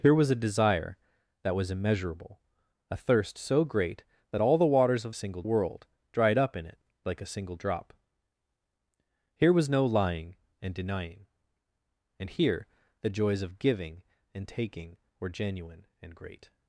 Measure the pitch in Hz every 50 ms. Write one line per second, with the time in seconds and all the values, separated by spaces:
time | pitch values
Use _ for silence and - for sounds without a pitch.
0 | - 143 151 156 151 131 131 117 113 110 104 113 110 107 98 82 - - 92 _
1 | _ _ _ _ _ _ _ _ _ 95 90 95 95 90 95 95 98 104 107 95
2 | 92 87 82 85 - - - _ _ _ _ _ _ _ _ _ _ _ 98 -
3 | - - 127 110 98 - - - - - 135 147 165 143 - 107 90 85 - -
4 | _ _ _ _ _ _ - - 107 123 151 165 175 151 139 131 127 123 127 120
5 | 107 113 - - - 98 90 90 90 107 113 110 95 80 - - - _ _ _
6 | _ _ - 117 113 107 107 127 135 127 - 90 82 85 - _ _ _ _ _
7 | _ 95 90 - - - - 104 98 90 87 85 - 101 90 - - _ - _
8 | _ _ _ _ _ _ _ _ _ _ _ _ _ _ _ _ _ _ _ _
9 | _ _ _ _ _ _ _ _ 156 165 180 170 156 139 139 135 135 127 110 107
10 | 98 90 85 80 80 87 90 _ _ _ _ _ - 95 90 - 90 95 98 95
11 | 87 82 85 98 101 _ _ _ _ _ _ _ _ _ _ _ _ _ _ _
12 | _ _ _ _ 95 92 - - 170 131 90 - - _ _ _ _ _ _ _
13 | - 113 98 104 107 104 101 98 98 90 92 - - 139 123 95 87 80 82 87
14 | _ _ _ _ _ _ _ 98 98 - - - 120 104 - - 85 82 87 _
15 | _ _ _ _ 95 92 87 - 107 101 95 90 85 82 82 85 - _ _ _
16 | - 82 80 - - - - _ - _ _ _ _